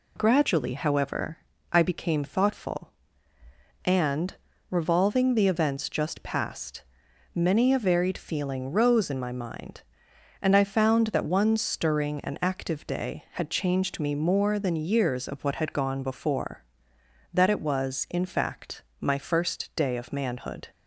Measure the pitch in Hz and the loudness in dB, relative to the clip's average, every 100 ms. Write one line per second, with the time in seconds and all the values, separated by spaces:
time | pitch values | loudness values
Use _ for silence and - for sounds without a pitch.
0 | _ - 214 262 294 156 - 127 156 143 | _ 0 4 4 4 2 0 -2 0 2
1 | 139 - - 160 _ _ _ 175 165 170 | 0 -2 -4 -8 _ _ _ 2 2 0
2 | - 156 143 - 202 - - - - _ | -2 -2 -2 0 0 -2 -8 -8 -10 _
3 | _ _ _ _ - - _ _ - 185 | _ _ _ _ -20 -20 _ _ 0 2
4 | 151 139 180 - _ _ _ 180 160 170 | 2 0 -2 -6 _ _ _ -2 2 2
5 | 202 254 254 233 196 165 151 135 - - | 4 2 2 4 2 2 0 -2 -6 -4
6 | 151 - - 147 113 - - - _ _ | -4 -4 -6 -4 -4 -6 -14 -16 _ _
7 | _ _ _ 175 175 208 254 262 202 175 | _ _ _ 0 2 4 4 2 2 2
8 | 180 - - 151 143 135 131 175 240 240 | 2 -2 -4 -4 -2 -4 -2 2 4 4
9 | - 131 123 123 120 - - - _ _ | 2 -4 -4 -6 -8 -10 -12 -16 _ _
10 | _ _ - _ 196 196 196 226 220 226 | _ _ -20 _ 4 4 4 2 4 4
11 | 214 165 143 185 214 220 - - 160 151 | 2 0 0 2 2 2 -2 -2 0 2
12 | 147 147 - - 185 185 - 151 - 135 | 0 -4 -6 -4 -4 -4 -6 -6 -4 -6
13 | 117 147 - - 160 - 180 185 190 - | -6 -8 -10 -6 -4 -2 0 0 0 -2
14 | 147 147 160 196 202 208 196 160 160 226 | -2 0 2 2 2 0 0 -2 0 2
15 | 180 127 - 143 147 - 156 - 135 135 | 2 0 -4 -4 -4 -2 -2 -2 -2 -2
16 | 131 - 156 135 - - _ _ _ _ | -4 -4 -2 -2 -4 -10 _ _ _ _
17 | _ _ _ 175 185 214 151 135 135 131 | _ _ _ 2 2 2 0 -2 -2 -6
18 | - 175 180 - - - - - _ _ | -4 -4 -2 -2 -4 -6 -16 -18 _ _
19 | 147 139 - 165 175 - - - 139 123 | -4 -2 0 0 0 -6 -10 -2 0 0
20 | 120 143 131 123 135 - - _ | -4 -4 -4 -4 -6 -8 -12 _